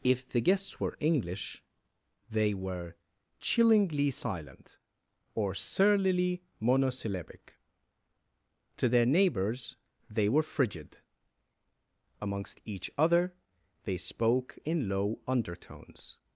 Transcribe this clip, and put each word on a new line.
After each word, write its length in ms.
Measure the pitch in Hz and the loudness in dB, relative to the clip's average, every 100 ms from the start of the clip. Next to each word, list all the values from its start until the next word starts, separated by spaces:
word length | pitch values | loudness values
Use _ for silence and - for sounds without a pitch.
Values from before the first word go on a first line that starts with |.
If 240 | 127 123 - | 2 0 0
the 140 | 120 | 0
guests 380 | 131 190 - - | 2 0 -2 -4
were 180 | 92 - | -4 0
English, 640 | 156 160 85 90 - - _ _ _ _ _ _ _ | 0 2 0 -6 -8 -12 _ _ _ _ _ _ _
they 240 | 110 107 | 0 0
were 420 | 98 95 90 87 - _ _ _ _ | 0 -4 -4 -6 -12 _ _ _ _
chillingly 720 | - - 233 214 190 147 143 | -2 2 4 4 4 0 0
silent, 640 | - 120 90 71 65 - - _ _ _ _ _ - | 0 -4 -4 -6 -14 -20 -20 _ _ _ _ _ -4
or 180 | 101 | -2
surlily 880 | 92 - - 202 202 190 180 180 175 _ _ | -2 -4 2 2 4 0 0 0 -2 _ _
monosyllabic: 1000 | 113 131 131 - 110 92 - - - _ _ _ _ _ _ _ _ _ _ _ _ - | 0 2 0 -2 -4 -4 -6 -16 -20 _ _ _ _ _ _ _ _ _ _ _ _ -2
to 100 | 123 | 2
their 180 | 120 120 | 4 4
neighbors 680 | 160 196 107 98 123 - - _ _ _ | 4 2 2 -2 -2 -6 -8 _ _ _
they 200 | 107 104 | 0 2
were 140 | 139 | 2
frigid; 580 | 156 - 120 - - - _ _ _ _ _ _ _ _ _ _ _ _ | 0 0 0 0 -12 -18 _ _ _ _ _ _ _ _ _ _ _ _
amongst 400 | 101 98 98 - | -4 -4 -6 -10
each 260 | - 98 - - | -8 -6 -6 -2
other 360 | 165 170 180 _ _ _ _ _ | 2 2 0 _ _ _ _ _
they 120 | - 90 | -4 -4
spoke 640 | - - 117 127 127 - | -4 0 2 2 -2 -10
in 240 | - 170 104 | -4 -2 0
low 320 | 98 101 117 - | 0 0 -2 -2
undertones. 920 | 131 107 87 - 76 - - - - _ | -2 -2 -8 -10 -14 -14 -16 -16 -18 _